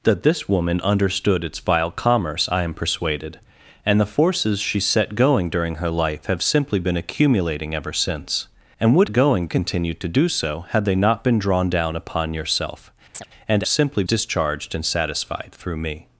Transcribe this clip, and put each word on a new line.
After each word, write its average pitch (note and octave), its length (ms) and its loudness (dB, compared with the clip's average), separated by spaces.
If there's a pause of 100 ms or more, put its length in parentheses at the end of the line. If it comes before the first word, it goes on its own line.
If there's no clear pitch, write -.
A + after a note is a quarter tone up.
That G2+ 200 2
this - 260 0
woman F2 320 2
understood G2 600 0
its D#2+ 160 -8
vile E2 320 0
commerce, G2+ 600 0
I F2+ 120 0
am E2 100 -2
persuaded, D#2+ 680 -4 (460)
and G#2 160 4
the G#2 60 4
forces C#3+ 520 0
she - 200 -2
set - 340 0
going A2+ 380 2
during E2+ 240 -2
her E2+ 160 -2
life D#2+ 340 -2
have F#2 160 -2
simply C#3 380 0
been F2 180 0
accumulating E2+ 800 0
ever D#2 180 -6
since, - 540 -4 (320)
and A2+ 160 4
would F#3 160 4
going G#2+ 400 2
continued E2+ 500 -2
to F2 80 -4
do C3+ 220 2
so D#2+ 400 -4
had G#2+ 160 0
they F#2+ 100 2
not G#2 280 2
been A#2+ 140 4
drawn F#2 300 2
down E2 260 0
upon D#2+ 380 -4
yourself, - 580 -6 (580)
and G#2 160 2
simply C#3 380 0
discharged E2 720 -2
and E2 100 -4
satisfied - 680 -4
through E2+ 240 -6
me. D#2 320 -6 (100)